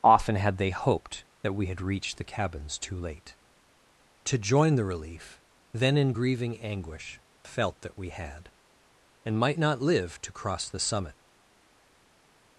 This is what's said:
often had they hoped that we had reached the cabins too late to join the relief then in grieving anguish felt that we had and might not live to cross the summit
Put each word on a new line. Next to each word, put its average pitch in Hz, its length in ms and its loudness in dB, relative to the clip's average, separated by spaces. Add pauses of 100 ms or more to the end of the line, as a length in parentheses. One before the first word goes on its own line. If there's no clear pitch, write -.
often 110 320 8
had 98 220 2
they 95 140 0
hoped - 540 -2 (180)
that 98 100 -2
we 101 140 -2
had 92 140 -6
reached 95 360 -2
the 107 60 -8
cabins 85 560 -6
too - 180 -8
late 85 380 -10 (880)
to 131 120 0
join 139 380 4
the 117 100 2
relief 82 560 -8 (300)
then 131 260 2
in 135 160 4
grieving 117 480 -2
anguish 92 600 -10 (240)
felt - 380 -4
that - 160 -14
we 92 120 -8
had 80 420 -12 (760)
and 110 140 0
might 135 200 2
not 151 220 2
live 127 400 0
to - 120 -12
cross - 360 -6
the 95 100 -8
summit 98 380 -2 (1400)